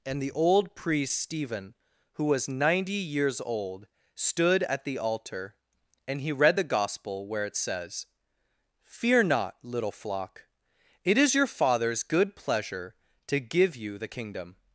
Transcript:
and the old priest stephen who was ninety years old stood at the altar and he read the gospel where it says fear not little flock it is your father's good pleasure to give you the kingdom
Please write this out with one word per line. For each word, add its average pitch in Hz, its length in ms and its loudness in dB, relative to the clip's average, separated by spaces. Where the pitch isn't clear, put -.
and 139 160 -4
the 135 100 -4
old 180 440 4
priest 151 440 -2
stephen 113 560 -6
who 156 120 -2
was 143 220 2
ninety 170 460 0
years 143 460 -2
old 101 480 -6
stood 175 480 2
at 135 200 -4
the 135 140 -6
altar 110 580 -6
and 139 140 -4
he 151 100 -4
read 147 260 6
the 190 80 0
gospel 101 640 -2
where 104 180 -2
it 101 100 -8
says 90 500 -6
fear 240 420 4
not 123 400 2
little 120 280 -2
flock 95 540 -8
it 202 140 4
is 277 180 4
your 277 120 4
father's 117 560 0
good 196 320 0
pleasure 98 600 -4
to 143 120 0
give 160 360 2
you 104 220 -6
the 104 120 -6
kingdom 95 500 -10